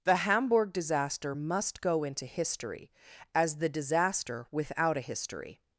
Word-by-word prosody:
The 185 +1 +6
Hamburg 215 +1 +4
disaster 145 -4 -1
must 170 +8 -2
go 165 -4 +1
into 135 -2 -5
history 165 +5 -4 0.5
as 160 -2 +3
the 165 +1 +1
disaster 155 -5 0
without 155 +2 0
a 135 - -2
history. - - -7
160 Hz, 135 wpm, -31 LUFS, 145-185 Hz, 0.5 s, The